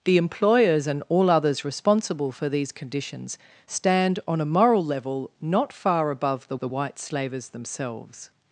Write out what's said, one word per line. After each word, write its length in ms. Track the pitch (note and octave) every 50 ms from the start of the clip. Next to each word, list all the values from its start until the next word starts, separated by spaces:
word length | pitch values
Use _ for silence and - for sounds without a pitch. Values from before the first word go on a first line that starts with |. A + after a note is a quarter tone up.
| _
The 140 | F#3+ F#3
employers 680 | F3 E3+ E3+ - - G#3 G3+ A#3 B3 A#3 F#3 D#3 D3+ C3+
and 160 | D3+ C#3+ C#3+ - _
all 200 | E3+ F3+ F#3+ F3+
others 340 | E3+ D#3 D3 D3+ C3+ - -
responsible 680 | C#3+ C3 - _ - - A3 - - F3+ C#3+ D3 C3
for 180 | B2 - D#3 D3
these 220 | C#3 D3 C#3+ C#3
conditions 680 | - - C#3+ B2+ C3 C#3+ C3+ - - B2+ B2+ B2+ - - _ _ _ _ _
stand 520 | - - - - F#3+ F#3 F#3 F#3 F#3+ F#3 - -
on 140 | - E3 D#3+
a 40 | D3+
moral 380 | D3+ D#3+ F3+ A3 B3 A#3 G3+ E3+
level 460 | D3 C#3+ C3+ A#2 C3+ C3+ C3+ C3 - _ _
not 320 | D#3 D#3+ F3 G#3+ C#4+ -
far 380 | - - - G3 F3 E3 D#3 D3+
above 380 | C#3 B2 D3 C#3 C3+ B2+ -
the 100 | _ C3+ B2+
the 100 | C3+ B2
white 300 | B2+ C3+ C#3+ C#3 - -
slavers 500 | - - D#3 C#3 C3+ C3 B2+ C3 A#2+ -
themselves. 840 | - A#2+ A#2+ - - - C#3 B2 A2+ A2+ A#2 A2 - - - - _ _ _ _